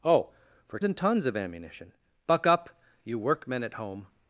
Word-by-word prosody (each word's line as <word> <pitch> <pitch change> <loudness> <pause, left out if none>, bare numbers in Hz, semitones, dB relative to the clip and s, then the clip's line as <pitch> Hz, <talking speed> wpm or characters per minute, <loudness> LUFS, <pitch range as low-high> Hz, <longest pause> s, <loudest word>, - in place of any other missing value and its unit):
Oh! - - +4 0.4
for - - -9
and 200 -2 +1
tons 200 +4 +2
of 125 -4 0
ammunition. 85 -5 -9 0.3
Buck 165 +1 +4
up! 170 0 +5 0.3
you 115 +1 -5
workmen 125 -1 -1
at 115 - -7
home. 100 -3 -10
125 Hz, 170 wpm, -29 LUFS, 105-170 Hz, 0.4 s, up